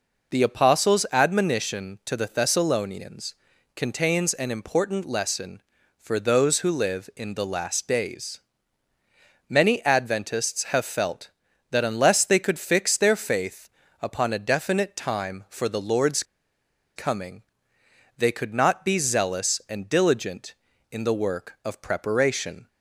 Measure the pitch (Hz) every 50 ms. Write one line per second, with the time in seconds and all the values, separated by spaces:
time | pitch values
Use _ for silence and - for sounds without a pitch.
0 | _ _ _ _ _ _ - 127 123 117 - - 139 127 147 - - 202 202 202
1 | - - - 127 139 160 185 208 202 175 123 107 - - - 101 95 95 98 -
2 | _ - 135 110 110 - _ 120 117 - - 175 170 165 135 107 104 98 95 95
3 | 98 - - - - - - _ _ _ _ _ _ _ _ - - 120 - -
4 | 165 160 170 175 175 165 - - 131 123 117 110 - - - 165 196 196 196 196
5 | 185 - 120 107 98 - - - 95 92 95 101 _ _ _ _ _ _ _ _
6 | _ - 113 107 104 117 120 127 139 147 151 - - 180 170 135 110 95 92 95
7 | 92 - _ - 113 107 101 107 101 95 95 87 85 90 - - - - 127 120
8 | 104 90 - - - - - - _ _ _ _ _ _ _ _ _ _ _ _
9 | _ _ _ _ _ _ _ _ _ _ 123 139 170 208 240 233 - 143 135 131
10 | 127 113 113 107 101 - 117 113 113 - - - - - - 131 - - - -
11 | 104 90 78 _ - _ _ _ _ _ _ _ _ _ 123 120 117 113 110 113
12 | 131 165 202 - - - 202 185 185 - 165 - - - 170 185 190 - - -
13 | 202 208 220 - - - 117 95 92 95 - - - - _ _ _ _ _ _
14 | - 113 - - 127 117 110 104 101 135 127 156 - - 190 196 202 185 _ -
15 | - 135 113 104 98 95 95 95 - _ - - 123 113 104 107 98 104 113 120
16 | 135 151 147 - - _ _ _ _ _ _ _ _ _ _ _ _ _ _ -
17 | - 143 120 101 92 90 95 101 _ _ _ _ _ _ _ _ _ _ _ _
18 | _ _ _ - 120 117 - - 127 110 107 120 131 170 - - _ 190 190 185
19 | 143 127 120 113 98 92 92 92 98 - - - - - 110 104 95 98 151 175
20 | 185 175 135 110 - 101 90 98 - - - _ _ _ _ _ _ _ - 113
21 | 113 117 113 107 107 98 90 87 _ - - _ _ 110 - _ - - 98 87
22 | - 104 107 120 135 139 127 - - 87 85 104 120 _ _ _